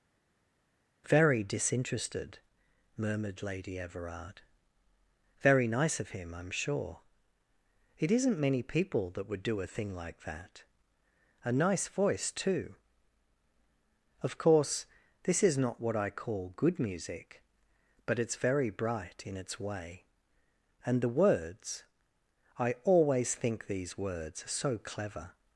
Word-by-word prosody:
'Very 145 -7 +7
disinterested,' 110 +4 -2 0.6
murmured 105 -2 -4
Lady 95 -1 -7
Everard. 90 +1 -10 1.0
'Very 135 -3 +7
nice 145 +8 +2
of - - -7
him, 85 -2 -10
I'm 90 +1 -11
sure. 145 +8 -3 1.0
It 155 - +1
isn't 245 - +4
many 135 -4 +2
people 155 - -1
that 95 +3 -8
would 100 -2 -6
do 110 -3 -1
a 90 - -5
thing 105 -5 -6
like 85 -2 -11
that. - - -12 0.8
A 120 - -1
nice 175 +7 +3
voice, 195 +1 +1
too. 185 -7 -2 1.5
Of - - -4
course, 155 -3 +5 0.4
this 185 +1 +3
is 165 -9 +6
not 120 -4 0
what 115 -1 -2
I 100 -2 0
call 95 -4 -7
good 165 +2 +2
music, 100 - -6 0.6
but - - +1
it's 115 - -1
very 125 -1 +2
bright 110 -3 -5
in 95 -2 -8
its 95 0 -8
way, 90 -3 -8 0.8
and 125 0 +2
the 125 - +2
words 120 - +2 0.8
I 120 0 +2
always 145 -10 +5
think 115 -4 -3
these 95 -3 -6
words 90 -6 -6
are - - -4
so - - 0
clever. 105 -1 -9
110 Hz, 125 wpm, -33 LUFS, 95-140 Hz, 1.5 s, Very